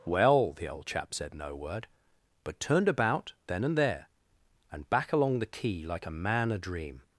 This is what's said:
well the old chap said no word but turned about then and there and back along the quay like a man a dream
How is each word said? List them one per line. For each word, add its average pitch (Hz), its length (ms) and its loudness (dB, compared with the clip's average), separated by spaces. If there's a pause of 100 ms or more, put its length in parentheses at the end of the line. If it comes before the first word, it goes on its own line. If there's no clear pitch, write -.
well 104 480 6
the 82 140 -8
old 73 180 -8
chap - 280 -6
said 73 200 -8
no 73 220 -10
word 80 320 -8 (560)
but - 160 -10
turned 185 300 2
about 117 440 0 (140)
then 90 160 -2
and 151 140 0
there 110 320 0 (640)
and 73 180 -12
back 123 240 2
along 135 260 4
the 113 60 0
quay 95 380 -4
like 85 240 -6
a 82 40 -6
man 113 420 0
a 104 60 0
dream 82 440 -8 (160)